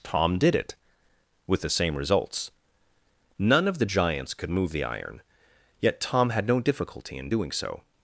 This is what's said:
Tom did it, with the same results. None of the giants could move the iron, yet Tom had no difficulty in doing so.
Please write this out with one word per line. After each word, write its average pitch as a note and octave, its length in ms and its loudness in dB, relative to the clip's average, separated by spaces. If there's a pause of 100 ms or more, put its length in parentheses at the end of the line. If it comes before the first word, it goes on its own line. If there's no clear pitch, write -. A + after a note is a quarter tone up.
Tom E2+ 340 2
did F2+ 180 4
it, - 200 -4 (720)
with F#2 140 2
the D#2+ 80 -4
same E2 260 0
results. D2 560 0 (880)
None C3+ 300 4
of F#3+ 100 -2
the B2 80 2
giants F2 500 0
could E2+ 180 -8
move F2+ 220 0
the D2 120 -2
iron, G#1+ 380 -8 (580)
yet A2+ 200 2
Tom B2+ 300 2
had A2 180 0
no B2 120 4
difficulty - 580 -4
in C#2 120 -8
doing F2+ 240 0
so. - 320 -6 (220)